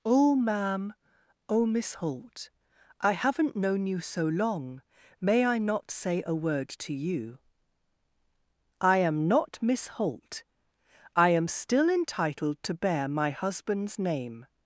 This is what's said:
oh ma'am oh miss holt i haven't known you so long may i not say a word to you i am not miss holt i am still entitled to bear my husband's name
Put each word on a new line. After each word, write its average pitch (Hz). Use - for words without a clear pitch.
oh 277
ma'am 202
oh 226
miss 226
holt 160
i 202
haven't 269
known 196
you 190
so 165
long 160
may 226
i 240
not 208
say 180
a 170
word 156
to -
you 135
i 185
am 156
not 233
miss 240
holt -
i 175
am 170
still 277
entitled 165
to -
bear 165
my 147
husband's 196
name 127